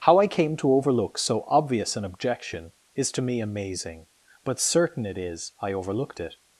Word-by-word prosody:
How 165 +3 +10
I 200 - +8
came 165 -6 +1
to 145 -3 +3
overlook 135 -2 +2
so 115 -4 +1
obvious 135 -7 +2
an 110 -4 -5
objection, 95 -4 -5 0.2
is 135 -2 0
to 135 - -2
me 125 -2 -1
amazing; 95 -6 -6 0.4
but - - -2
certain 165 -7 +3
it 95 -2 -7
is 85 -2 -7
I 100 -1 -3
overlooked 95 +1 -4
it. - - -9
115 Hz, 180 wpm, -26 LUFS, 95-140 Hz, 0.4 s, How